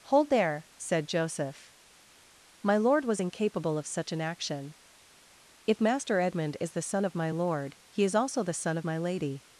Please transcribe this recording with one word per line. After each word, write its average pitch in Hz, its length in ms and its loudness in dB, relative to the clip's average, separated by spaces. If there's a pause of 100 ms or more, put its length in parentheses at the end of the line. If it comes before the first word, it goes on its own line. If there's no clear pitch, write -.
"Hold 294 240 4
there!" 170 480 2
said 160 300 0
Joseph; 160 640 -4 (880)
"my 202 140 4
lord 269 280 4
was 220 160 0
incapable 180 580 0
of 151 80 -6
such - 260 -6
an 165 100 -4
action; 151 540 -6 (920)
If 220 140 2
Master 226 400 2
Edmund 170 400 -2
is 170 120 -4
the 170 100 -6
son 196 220 -2
of 190 100 -2
my 160 160 -2
lord, 160 480 -2 (140)
he 208 140 2
is 190 100 0
also 240 280 2
the 175 120 -2
son 165 240 -2
of 165 80 -4
my 160 140 -2
lady." 165 480 -4 (140)